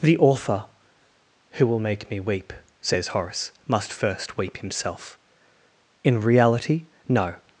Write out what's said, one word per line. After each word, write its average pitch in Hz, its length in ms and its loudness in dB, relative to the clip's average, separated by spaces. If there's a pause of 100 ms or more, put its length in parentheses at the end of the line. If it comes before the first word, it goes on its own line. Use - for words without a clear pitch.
The 165 160 4
author 131 480 2 (840)
who 135 160 2
will 113 120 0
make 107 300 -4
me 101 100 -6
weep, 95 340 -6 (280)
says - 280 -4
Horace, - 420 -6 (160)
must 110 260 -2
first - 420 -6
weep - 220 -6
himself. - 640 -10 (840)
In 120 180 4
reality, 120 680 2 (200)
no 98 340 0 (180)